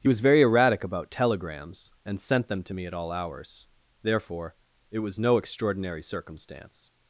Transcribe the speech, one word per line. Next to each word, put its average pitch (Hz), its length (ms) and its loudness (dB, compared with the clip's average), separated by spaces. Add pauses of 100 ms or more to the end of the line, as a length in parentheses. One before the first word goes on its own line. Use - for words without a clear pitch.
He 135 80 4
was 117 140 4
very 143 220 8
erratic 117 420 6
about 87 260 -6
telegrams 85 800 -4 (140)
and 101 160 -6
sent 127 280 -2
them 95 160 -4
to 98 100 -10
me 90 120 -6
at 87 80 -10
all 85 180 -6
hours, 85 540 -10 (360)
therefore 87 540 -2 (360)
it 107 80 -4
was 104 180 -4
no 120 200 4
extraordinary 95 640 -4
circumstance. 78 880 -12 (200)